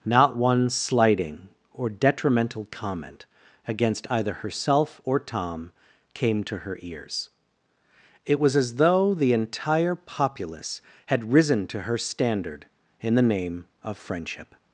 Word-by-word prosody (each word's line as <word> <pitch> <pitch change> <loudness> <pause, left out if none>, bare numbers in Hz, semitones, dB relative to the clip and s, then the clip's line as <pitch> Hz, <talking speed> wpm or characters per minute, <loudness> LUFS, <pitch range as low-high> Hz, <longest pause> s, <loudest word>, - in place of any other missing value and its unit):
Not 125 +3 +6
one 125 +1 +3
slighting 110 -8 +2 0.2
or 120 -2 -3
detrimental 115 -1 +1
comment 85 -9 -9 0.4
against 110 -1 -1
either 110 -4 -1
herself 140 - 0
or 130 +2 +2
Tom 85 -5 -7 0.4
came 110 -2 0
to 105 - -6
her 95 +1 -9
ears. 85 -3 -7 1.0
It 145 0 +2
was 145 -1 +3
as 120 -4 +2
though 185 +7 +5
the 135 -7 +3
entire 155 +10 +1
populace 135 - -5 0.3
had 115 0 -1
risen 145 - +5
to 110 - -6
her 115 +5 -2
standard 110 - -3 0.4
in 115 +1 0
the 125 - +6
name 90 -6 0 0.2
of 105 -2 -7
friendship. 85 -7 -9
115 Hz, 130 wpm, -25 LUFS, 100-135 Hz, 1.0 s, Not